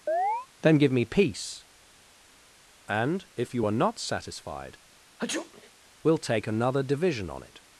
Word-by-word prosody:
Then 155 -1 +8
give 145 -2 +5
me 120 -2 +3
peace! 195 -1 0 1.2
And, 150 - -1
if 120 +2 -4
you 115 -3 +1
are 105 +1 +1
not - - +2
satisfied, 65 -2 -7 1.3
we'll 160 +1 +5
take 115 -8 -1
another 125 +5 +1
division 140 - 0
on 65 -1 -11
it." - - -21
130 Hz, 125 wpm, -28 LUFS, 110-155 Hz, 1.3 s, Then